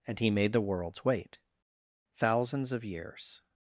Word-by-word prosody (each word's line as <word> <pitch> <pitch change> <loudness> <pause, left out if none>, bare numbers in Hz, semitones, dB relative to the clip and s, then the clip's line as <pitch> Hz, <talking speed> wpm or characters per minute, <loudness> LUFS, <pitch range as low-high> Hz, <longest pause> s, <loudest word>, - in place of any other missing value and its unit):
And 115 -4 -5
He 115 - +4
made 105 0 +3
the 120 - +5
worlds 95 -3 -4
wait 130 -3 0 0.7
thousands 125 +4 +2
of 120 -2 -3
years! 90 -6 -6
110 Hz, 150 wpm, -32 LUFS, 100-120 Hz, 0.7 s, the